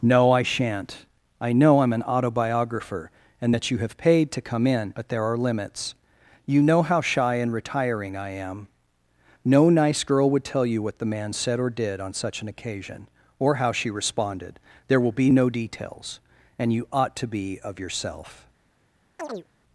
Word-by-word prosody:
(No, 125 +1 +7
I 125 0 +5
shan't. 115 -5 -3 0.3
I 120 0 -2
know 140 +2 +7
I'm 120 -3 +2
an 115 - -2
autobiographer 120 -2 -2 0.3
and 120 -1 +2
that 115 -1 +1
you 125 - -1
have 115 0 -6
paid 165 -3 +4
to 130 - -5
come 115 0 -3
in, 115 -7 +1
but 115 +1 -12
there 115 -3 -2
are 115 +1 -1
limits. 120 -5 -4 0.5
You 145 +1 +4
know 165 +3 +5
how 170 0 +2
shy 125 -4 +1
and 120 -1 -2
retiring 115 -4 -3
I 100 0 -8
am. 95 +1 -10 0.8
No 140 +6 +7
nice 150 -3 +4
girl 140 0 +3
would 140 -1 0
tell 130 -4 0
you 110 -2 -2
what 105 - -7
the 115 - -6
man 105 -1 -5
said 120 +3 -1
or 125 0 -1
did 110 -4 -4
on 95 -1 -9
such - - -5
an - - -8
occasion, 105 -2 -11 0.3
or 145 +2 +3
how 125 -3 0
she 115 - -2
responded. 100 -3 -4 0.3
There 130 -1 +4
will 120 -1 +2
be 130 +4 +3
no 130 -1 +6
details. 115 -2 -9 0.4
And 115 -1 0
you 120 +1 -3
ought 135 -1 0
to 125 - -5
be 95 -4 -7
of 100 -2 -11
yourself.) 90 -3 -8
120 Hz, 180 wpm, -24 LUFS, 110-130 Hz, 0.8 s, No